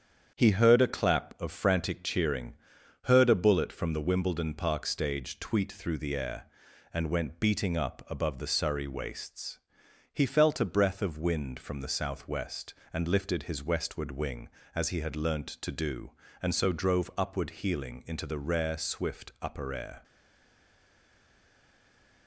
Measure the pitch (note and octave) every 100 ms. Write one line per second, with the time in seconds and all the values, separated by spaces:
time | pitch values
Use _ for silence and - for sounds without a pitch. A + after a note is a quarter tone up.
0 | _ _ _ - A#2 F#2+ A2+ A#2+ B2 -
1 | G2 D#2 - - E2 - G2 F#2 E2+ E2
2 | - F#2 D#2+ C2+ A#1 - _ - - _
3 | - B2+ A#2+ G2+ G#2 F#2 D2 - E2+ D#2
4 | D2+ F#2 F2+ E2 D#2+ D2 F2 D2+ - -
5 | D2+ C#2 B1+ - - G#2+ F#2 - - D#2
6 | D2 C#2 B1+ A1+ - _ - - _ E2+
7 | D#2+ E2+ D#2 - G#2+ G2+ G2 E2+ C2+ -
8 | - D2 D#2 C2 C#2 - D#2+ D2 C#2+ C2
9 | A#1 A1 - - - - _ _ _ _
10 | _ - C3 - D3+ - G#2 G2+ F#2+ -
11 | F#2+ D2+ E2+ D#2+ C#2 B1+ - C#2+ C2+ -
12 | C#2+ C#2 - C#2+ B1 - - - - F2+
13 | E2+ F#2+ - E2+ - D2 D2 E2 - -
14 | C#2+ C2+ D2 B1 A#1 - - E2+ E2 F2
15 | D#2 D2 D#2+ D#2 D2 - - D2 D#2 B1
16 | A1 _ - - F2+ F2 G2 E2+ F#2 F2+
17 | E2+ - F#2+ - E2 - G2 D#2+ C2 B1
18 | - D#2+ D2 D2+ C#2+ E2+ D#2+ D#2 - -
19 | E2+ - - - D#2 - C2+ C2 G#1+ -
20 | _ _ _ _ _ _ _ _ _ _
21 | _ _ _ _ _ _ _ _ _ _
22 | _ _